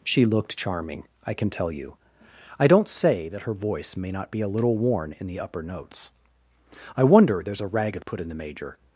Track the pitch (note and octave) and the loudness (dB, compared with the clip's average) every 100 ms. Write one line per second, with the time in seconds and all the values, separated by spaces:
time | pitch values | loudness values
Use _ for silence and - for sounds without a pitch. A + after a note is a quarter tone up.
0 | - - A2+ A2 - - - F2 D#2+ D2 | 0 2 4 2 -2 -6 -4 -4 -6 -12
1 | - _ - G#2 G#2 - F2 D2 C2 - | -14 _ -10 -4 -4 -2 -4 -4 -12 -16
2 | _ _ _ - - - D3 F#3+ G#3 - | _ _ _ -20 -20 2 6 6 4 0
3 | E3+ G2+ D#2+ G2 - G2+ G#2+ E2 - F#2+ | 2 2 -4 -8 -8 -4 -4 -4 -6 -6
4 | F#2 F#2+ - A2 G#2 G#2 A#2+ A2 B2 G#2 | -6 -6 -6 -4 -2 0 0 2 0 0
5 | D#2 D#2 F2+ F2+ F#2+ F2 D#2+ F2+ - - | -4 -10 -10 -8 -8 -8 -8 -10 -12 -16
6 | - _ _ _ _ _ _ - - - | -18 _ _ _ _ _ _ -20 -10 2
7 | C3 G#3 F3+ F#2 F2 G2+ G2+ G#2+ G#2+ G2+ | 8 8 8 2 -4 -6 -2 -2 -2 -4
8 | - G#2 E2 D#2+ D2+ D2 C#2 - _ | -10 -8 -8 -8 -10 -10 -14 -14 _